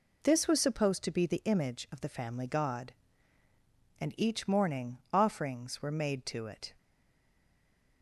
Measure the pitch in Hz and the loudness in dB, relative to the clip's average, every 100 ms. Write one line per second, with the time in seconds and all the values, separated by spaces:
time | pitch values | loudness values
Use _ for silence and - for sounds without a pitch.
0 | _ _ - 311 - 302 269 - 208 185 | _ _ 4 4 4 4 2 2 2 2
1 | - 175 175 175 - 208 135 120 - 127 | 0 0 0 0 2 2 0 -4 -12 -8
2 | 151 - 117 120 127 151 147 120 127 - | -8 -6 -6 -6 -2 0 0 -4 -8 -18
3 | _ _ _ _ _ _ _ _ _ _ | _ _ _ _ _ _ _ _ _ _
4 | 156 - 220 220 - 202 190 131 123 123 | -6 0 -2 0 0 2 2 0 -6 -10
5 | _ 185 214 - 147 123 123 - 147 156 | _ 2 2 0 -6 -6 -10 -8 -4 -2
6 | 147 135 - 120 110 - - - _ _ | -2 -2 -6 -8 -8 -10 -16 -16 _ _
7 | _ _ _ _ _ _ _ _ _ _ | _ _ _ _ _ _ _ _ _ _